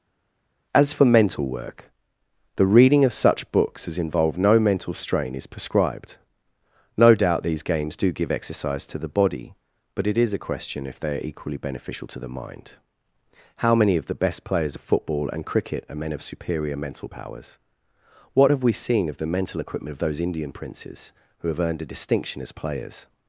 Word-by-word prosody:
As 145 0 +6
for 140 - +6
mental 105 - +4
work 65 - -9 0.7
the 95 - +4
reading 130 +8 +8
of 130 -3 +4
such - - +3
books - - 0
as 85 0 -4
involve 80 -1 0
no 105 +4 +6
mental 100 -4 0
strain 65 - -2
is 65 - -8
prescribed. - - -1 0.8
No 115 +1 +9
doubt 90 -5 +1
these 80 -1 -3
games 75 -3 -2
do 95 - +1
give 80 - -3
exercise 70 -2 -3
to - - -5
the 80 +1 -7
body, 100 +5 -1 0.4
but 100 - -3
it 105 +2 0
is 120 -3 +3
a 100 - -5
question 70 -2 -5
if 65 - -11
they 75 -2 -3
are - - -5
equally 75 - -8
beneficial 70 -3 -8
to - - -9
the 65 - -9
mind. 65 0 -12 0.8
How 115 0 +3
many 105 -5 +4
of 80 - -3
the - - -6
best - - 0
players 75 -4 -2
of - - -9
football 75 -2 -1
and - - -6
cricket - - -3
are - - -11
men 75 +1 -5
of 75 - -6
superior 75 -4 -4
mental 70 -2 -8
powers? - - -13 0.8
What 135 +1 +7
have 135 -3 +1
we 120 -2 +4
seen 105 -9 +1
of 75 - -8
the 80 - -5
mental 90 +3 -2
equipment 75 - -7
of 70 - -14
those 75 +1 -2
Indian 80 -5 -4
Princes - - -9 0.3
who 85 - -4
have 80 - -3
earned 85 -2 -2
a - - -9
distinction - - -2
as - - -7
players? - - -7
85 Hz, 190 wpm, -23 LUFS, 75-105 Hz, 0.8 s, No